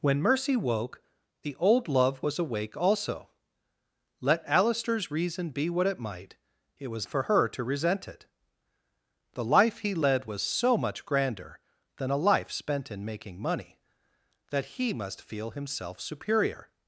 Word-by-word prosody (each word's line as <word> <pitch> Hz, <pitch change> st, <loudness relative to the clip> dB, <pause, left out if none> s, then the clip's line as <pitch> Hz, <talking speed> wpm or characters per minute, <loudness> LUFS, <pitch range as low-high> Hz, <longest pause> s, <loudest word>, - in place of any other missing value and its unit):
When 140 Hz, -1 st, +3 dB
Mercy 265 Hz, -, +3 dB
woke, 120 Hz, -, -2 dB, 0.4 s
the 145 Hz, -2 st, -5 dB
old 215 Hz, -, +4 dB
love 130 Hz, -2 st, +2 dB
was 150 Hz, +1 st, -1 dB
awake 110 Hz, -10 st, -3 dB
also; 205 Hz, +4 st, 0 dB, 0.9 s
let -, -, +3 dB
Alister's 230 Hz, -5 st, +2 dB
reason 170 Hz, +2 st, -2 dB
be 145 Hz, +5 st, -1 dB
what 175 Hz, +1 st, +1 dB
it 195 Hz, -1 st, 0 dB
might, 100 Hz, -5 st, -9 dB, 0.4 s
it 140 Hz, -, -8 dB
was 115 Hz, -4 st, -5 dB
for -, -, -1 dB
her -, -, +4 dB
to -, -, -6 dB
resent 165 Hz, +10 st, 0 dB
it! -, -, -15 dB, 1.1 s
The 120 Hz, -, -4 dB
life 205 Hz, -, +6 dB
he 205 Hz, -2 st, -1 dB
led 135 Hz, -, +2 dB
was 105 Hz, -2 st, -3 dB
so 245 Hz, -1 st, +3 dB
much -, -, -3 dB
grander 135 Hz, -, -1 dB, 0.4 s
than 135 Hz, 0 st, -3 dB
a -, -, +3 dB
life 195 Hz, +7 st, +3 dB
spent 140 Hz, -4 st, -3 dB
in 100 Hz, 0 st, -7 dB
making 105 Hz, -4 st, -9 dB
money, -, -, -4 dB, 0.7 s
that 140 Hz, -2 st, -1 dB
he 245 Hz, -, -2 dB
must 100 Hz, -4 st, -6 dB
feel 110 Hz, +1 st, -7 dB
himself 140 Hz, -11 st, -6 dB
superior! 215 Hz, +9 st, -1 dB
140 Hz, 155 wpm, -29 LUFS, 115-190 Hz, 1.1 s, life